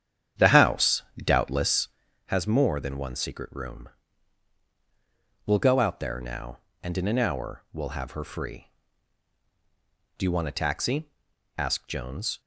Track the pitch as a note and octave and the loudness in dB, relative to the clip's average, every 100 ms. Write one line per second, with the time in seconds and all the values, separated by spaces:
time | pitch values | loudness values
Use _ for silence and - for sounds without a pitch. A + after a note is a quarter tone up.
0 | _ _ _ - F#2+ D3 A2 - - - | _ _ _ 4 8 8 6 4 0 0
1 | - - E2+ C2 - C2+ D2 - - _ | -6 -6 2 2 4 0 2 0 -2 _
2 | _ _ _ F#2+ F2 A#2 B2 D2 C2+ C2+ | _ _ _ -2 2 2 2 0 -4 -6
3 | C2+ B1 - - C2 C#2 B1+ A1+ - _ | -6 -4 -6 -6 -10 -8 -8 -10 -16 _
4 | _ _ _ _ _ _ _ _ _ _ | _ _ _ _ _ _ _ _ _ _
5 | _ _ _ _ - G#2 C3 C3 G#2 - | _ _ _ _ 0 4 4 4 2 0
6 | B1+ A#1+ B1 A1+ A1+ A#1 _ _ F2 F2 | -6 -6 -6 -8 -10 -14 _ _ -4 -2
7 | F#2+ A#2+ A2 C2+ A1 G#1+ _ D#2 C#2+ C#2 | 0 0 0 -2 -6 -10 _ -6 -4 -4
8 | C2 D2+ D2 - B1+ A#1 - _ _ _ | -6 -8 -8 -6 -8 -8 -18 _ _ _
9 | _ _ _ _ _ _ _ _ _ _ | _ _ _ _ _ _ _ _ _ _
10 | _ _ F#2+ F2 D#2 - D#2 D2 - C#3+ | _ _ -2 0 -2 -2 -4 -2 -2 -2
11 | D#3+ _ _ _ _ - C2+ - - D2 | -6 _ _ _ _ -6 -4 -4 -6 -8
12 | B1 D2 A2 - | -6 -6 -6 -6